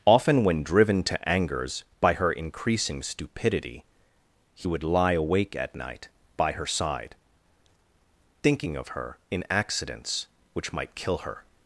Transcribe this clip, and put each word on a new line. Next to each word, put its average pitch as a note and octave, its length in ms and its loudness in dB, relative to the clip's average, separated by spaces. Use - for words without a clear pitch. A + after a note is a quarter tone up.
Often B2 380 6
when E2 200 2
driven G2 400 4
to - 260 -4
angers D#2+ 540 -2
by F2+ 140 4
her F2 180 0
increasing D#2+ 720 -4
stupidity D2+ 800 -4
he - 140 -8
would D#2+ 160 -2
lie F2+ 300 2
awake E2+ 420 0
at C2+ 220 -8
night B1+ 340 -12
by D#2 160 0
her D2+ 140 -6
side C#2+ 480 -4
thinking A2 340 2
of B1+ 120 -10
her B1 280 -8
in F#2 200 -4
accidents - 800 -4
which - 180 -6
might - 240 -6
kill F2+ 240 -2
her. - 240 -10